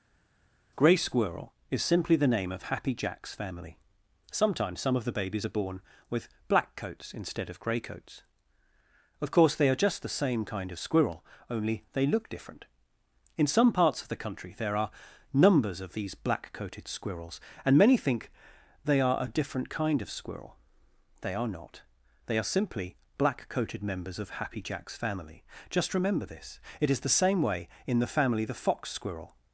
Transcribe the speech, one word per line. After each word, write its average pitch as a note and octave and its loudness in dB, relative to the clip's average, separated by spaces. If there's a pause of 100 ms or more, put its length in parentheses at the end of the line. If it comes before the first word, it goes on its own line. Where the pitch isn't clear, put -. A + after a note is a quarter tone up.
(760)
"Gray D#3+ 8
Squirrel F#2+ -2 (160)
is A#2+ -2
simply E3+ 4
the C#3+ 2
name G2+ 2
of F#2 -6
Happy B2+ -4
Jack's - -8
family. F2 -10 (540)
Sometimes G#2 0
some B2+ 0
of A#2 0
the A#2 -2
babies G2 -2
are G#2+ -6
born F#2+ -4 (260)
with A#2+ -6 (180)
black - 0
coats - -10
instead G2+ -8
of F2+ -12
gray A#2 -2
coats. - -12 (960)
Of C#3+ -4
course D#3+ 8
they C#3+ 2
are C3 4
just - 0
the - -8
same A#2+ -2
kind F#2 -6
of E2+ -10
Squirrel, A2+ 2 (260)
only A2 -2
they C3+ 2
look A3 0
different. - -14 (720)
In D3 2
some A#3+ 4
parts E3+ 2
of - -18
the A2+ -4
country G2 -10
there G#2 -2
are G#2+ -2 (420)
numbers C3+ 6
of F#2 -10
these G2+ -4
black - -4
coated G2+ -10
Squirrels E2+ -8 (240)
and C3+ 6
many A3+ 8
think - -2 (540)
they C#3+ 4
are B2+ 2
a B2+ -4
different C3 -2
kind D#3 0
of G#2 -6
Squirrel. - -12 (680)
They F#2+ -4
are A#2 -2
not. E2+ -10 (440)
They A2+ 0
are - -2
simply G#2+ -2 (220)
black C#3 0
coated A2+ -4
members F#2 -4
of G2+ -6
Happy - -8
Jack's F#2 -10
family. F2 -6 (260)
Just - -2
remember F#3 0
this. - -16 (200)
It C#3 2
is C3+ 2
the - -4
same F#3+ 2
way F#2 -2 (200)
in B2 4
the A#2+ 0
family A#2+ 2
the A2+ -6
Fox - -4
Squirrel. E2+ -8 (200)